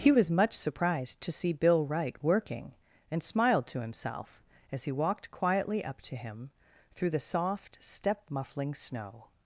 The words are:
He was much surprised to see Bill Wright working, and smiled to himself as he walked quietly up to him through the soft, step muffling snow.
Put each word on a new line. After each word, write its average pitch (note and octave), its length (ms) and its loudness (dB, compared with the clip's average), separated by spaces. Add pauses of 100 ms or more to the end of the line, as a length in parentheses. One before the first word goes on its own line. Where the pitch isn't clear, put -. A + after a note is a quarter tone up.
He C#4+ 100 8
was G#3+ 200 6
much F#3+ 260 2
surprised D#3 640 -2
to - 100 -2
see E3+ 220 0
Bill E3 320 4
Wright D3 380 -4
working, D3 480 0 (400)
and E3 100 -2
smiled A3 460 2
to B2+ 140 -6
himself A#2 600 -8 (300)
as C3+ 140 -2
he C#3+ 60 -2
walked D#3 380 -2
quietly G3 560 -2
up - 160 -10
to - 140 -8
him A#2 340 -12 (460)
through F3+ 160 -2
the D3+ 80 0
soft, F3+ 600 -2
step - 480 -2
muffling C#3 460 -6
snow. A2 540 -6 (180)